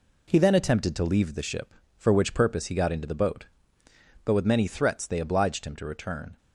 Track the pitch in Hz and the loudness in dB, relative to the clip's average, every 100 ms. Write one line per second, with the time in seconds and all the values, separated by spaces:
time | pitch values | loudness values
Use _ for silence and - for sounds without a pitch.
0 | _ _ _ 170 190 190 - 113 87 78 | _ _ _ 4 6 4 4 2 0 -2
1 | 85 98 87 73 - - - - _ _ | 0 2 0 -4 -8 -8 -10 -20 _ _
2 | - 101 95 - 117 82 - 90 87 82 | 2 4 2 0 0 0 -4 -2 0 -2
3 | 76 78 101 - - _ _ _ _ _ | -6 -2 -2 -2 -18 _ _ _ _ _
4 | _ - - 104 98 117 95 - 135 - | _ -8 0 2 2 2 0 0 -2 -2
5 | - 87 80 92 98 - - 73 76 76 | -6 -4 0 0 0 -2 -10 -10 -10 -10
6 | - 80 90 - _ | -8 -10 -12 -18 _